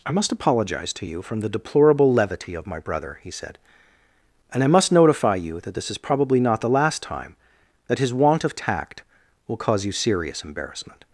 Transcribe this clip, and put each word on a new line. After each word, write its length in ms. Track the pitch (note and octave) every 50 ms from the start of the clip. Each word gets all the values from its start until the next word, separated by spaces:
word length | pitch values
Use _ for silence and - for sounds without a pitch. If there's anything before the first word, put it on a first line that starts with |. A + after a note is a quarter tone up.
| _
"I 60 | -
must 200 | C#3+ G3 G#3+ -
apologize 640 | - - - D#3+ C3 A#2 G#2+ F#2 F2 C2+ E2+ - -
to 120 | - G#2
you 180 | E2+ D#2+ E2+
from 180 | G2 - A#2 A2
the 80 | G#2+ G#2+
deplorable 640 | G2+ A2 - - - D3 D3 D3+ D3+ C#3+ C#3+ C3+ B2
levity 400 | A#2 G#2 F#2 F2+ - - - F2
of 120 | E2 D#2+
my 140 | G2+ E2+ D#2+
brother," 400 | - - E2+ D#2 C#2+ C#2+ D2+ -
he 100 | _ F#2
said, 260 | - - - - - - _ _ _ _ _ _ _ _ _ _ _ _ _ _ _ _ _ _
"and 120 | - B2 C3+
I 40 |
must 240 | C#3 E3 F#3+ F#3+ -
notify 440 | F3+ E3+ E3 D#3 C#3+ - - A2 G2
you 240 | F#2+ E2+ D#2+ D#2+ F2
that 120 | - - F2+
this 160 | - - -
is 80 | G#2
probably 420 | - - - C#3+ C3+ C#3+ C3 C3+ B2+
not 220 | B2 A#2+ A2 A2
the 80 | - A#2
last 320 | B2+ C3+ D3 D#3 - -
time 340 | - - - C#2 C2 - - _ _ _ _ _ _ _ _ _ _
that 120 | - B2 -
his 140 | C3+ B2 A#2+
want 300 | B2+ C#3+ D3 D#3 D#3+ -
of 120 | - -
tact 480 | - - - G2+ D#2 - _ - - _ _ _ _ _ _ _ _ _
will 100 | - A2+
cause 280 | - - - A2 G2+ G2
you 60 | G2+
serious 520 | F2+ - - A#2+ G#2 F2+ E2 C#2+ - - -
embarrassment." 640 | D#2 D2 D#2 C#2+ C#2 - - - - - _ - _